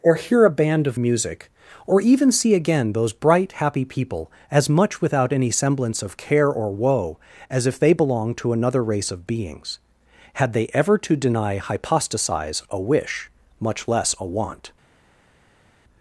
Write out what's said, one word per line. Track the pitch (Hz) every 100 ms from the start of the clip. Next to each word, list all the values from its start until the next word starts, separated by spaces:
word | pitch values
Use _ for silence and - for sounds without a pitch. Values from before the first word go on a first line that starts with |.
or | 170
hear | 160 - 240
a | 208
band | 147 156 156 139
of | 120
music! | 120 120 85 80 - _ - - -
or | 190
even | 220 262 277
see | - 233
again | 190 156 156 110
those | 110 113
bright, | - 151 175 190
happy | - 147 143
people | 131 - 127 85 - - _
as | 147 135
much | 151 208 -
without | 165 143 127
any | 143 123
semblance | - 139 139 120 110
of | 101 -
care | - 147 143
or | 143 107
woe | 101 127 131 85 76 _ - -
as | 131
if | 127 -
they | 151
belonged | 165 143 117 110 120
to | 120
another | 117 120 131
race | 110 104 -
of | 92 85
beings. | 113 90 - - - _ _ _ _ -
Had | - 131
they | 113 113
ever | 135 156 208
to | -
deny | 151 127 117 104 98
hypostasize | - 104 - 160 - 110 - 80 78 - -
a | 98
wish, | 98 151 - - - _ _ _
much | 110 - -
less | 117 - -
a |
want? | 95 98 95 80 - _ _ _ _ _ _ _ _ _ _ _ _ _